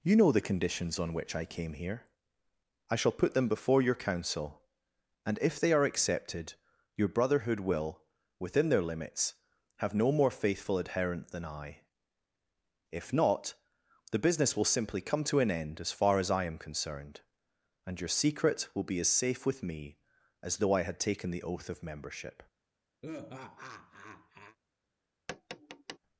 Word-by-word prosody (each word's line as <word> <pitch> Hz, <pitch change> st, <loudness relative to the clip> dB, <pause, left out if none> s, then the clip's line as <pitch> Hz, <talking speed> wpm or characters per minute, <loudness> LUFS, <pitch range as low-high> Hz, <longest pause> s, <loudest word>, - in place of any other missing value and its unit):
"You 190 Hz, +6 st, +5 dB
know 215 Hz, -8 st, +9 dB
the 105 Hz, -6 st, +1 dB
conditions 90 Hz, -2 st, -1 dB
on 85 Hz, -3 st, -3 dB
which 80 Hz, -, -5 dB
I -, -, -3 dB
came 80 Hz, -2 st, -7 dB
here. 95 Hz, +9 st, -8 dB, 0.8 s
I -, -, +1 dB
shall -, -, +3 dB
put -, -, +1 dB
them 130 Hz, -2 st, +3 dB
before 130 Hz, +5 st, +4 dB
your 125 Hz, 0 st, +3 dB
Council, 85 Hz, -, -4 dB, 0.6 s
and 110 Hz, -, -1 dB
if 150 Hz, -1 st, +1 dB
they 165 Hz, -, +3 dB
are 150 Hz, -2 st, +6 dB
accepted 140 Hz, -, 0 dB, 0.4 s
your 105 Hz, -, +3 dB
Brotherhood 120 Hz, -1 st, +1 dB
will, 80 Hz, -5 st, -3 dB, 0.4 s
within 140 Hz, -, +1 dB
their -, -, +5 dB
limits, 80 Hz, -2 st, -2 dB, 0.4 s
have 105 Hz, 0 st, -3 dB
no 110 Hz, +5 st, +4 dB
more 140 Hz, -3 st, +4 dB
faithful 100 Hz, -2 st, -1 dB
adherent 90 Hz, -1 st, -3 dB
than 85 Hz, -1 st, -9 dB
I. 75 Hz, -2 st, -12 dB, 1.1 s
If -, -, -9 dB
not, -, -, +2 dB, 0.6 s
the -, -, +1 dB
business 155 Hz, -8 st, +3 dB
will 105 Hz, -, +4 dB
simply 105 Hz, -5 st, 0 dB
come 150 Hz, +10 st, -1 dB
to 145 Hz, 0 st, +3 dB
an 120 Hz, -6 st, +3 dB
end 80 Hz, -1 st, -5 dB
as 85 Hz, -1 st, -2 dB
far 100 Hz, -1 st, +3 dB
as 95 Hz, -2 st, 0 dB
I 95 Hz, -1 st, +1 dB
am 80 Hz, -1 st, -7 dB
concerned, 75 Hz, -2 st, -6 dB, 0.6 s
and 90 Hz, -1 st, -8 dB
your 85 Hz, -, -5 dB
secret 150 Hz, +2 st, +2 dB
will 100 Hz, -, -2 dB
be 95 Hz, -2 st, -4 dB
as 85 Hz, -, +4 dB
safe 125 Hz, 0 st, +3 dB
with 135 Hz, 0 st, -1 dB
me 75 Hz, -4 st, -9 dB, 0.4 s
as 90 Hz, +1 st, -2 dB
though 100 Hz, -2 st, +3 dB
I 95 Hz, -, +4 dB
had 85 Hz, -, -6 dB
taken 100 Hz, -3 st, -1 dB
the 90 Hz, 0 st, -6 dB
oath 90 Hz, +1 st, -7 dB
of -, -, -9 dB
membership." 75 Hz, -2 st, -11 dB
95 Hz, 155 wpm, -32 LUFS, 85-125 Hz, 1.1 s, know